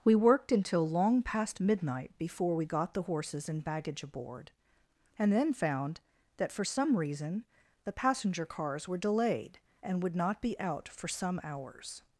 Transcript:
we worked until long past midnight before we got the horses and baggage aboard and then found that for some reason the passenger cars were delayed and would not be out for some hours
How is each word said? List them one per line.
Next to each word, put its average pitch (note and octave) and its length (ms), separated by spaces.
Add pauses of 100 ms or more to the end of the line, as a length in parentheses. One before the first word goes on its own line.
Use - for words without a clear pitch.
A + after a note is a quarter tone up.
we A3 120
worked A#3 360
until F#3 360
long G3 340
past A3 380
midnight F3 580
before E3+ 380
we D#3+ 100
got D#3+ 300
the F#3+ 80
horses D3+ 440
and D#3 160
baggage D#3 380
aboard B2+ 480 (720)
and G#3 120
then C4+ 220
found C#3+ 460 (380)
that - 140
for G3+ 140
some C#4 300
reason D3+ 500 (400)
the G3+ 60
passenger G3 540
cars D3+ 440
were F3+ 100
delayed G#3 640 (240)
and F3+ 200
would F3+ 120
not F3+ 280
be A#3 180
out F3 260
for - 220
some F3+ 340
hours C#3 600 (180)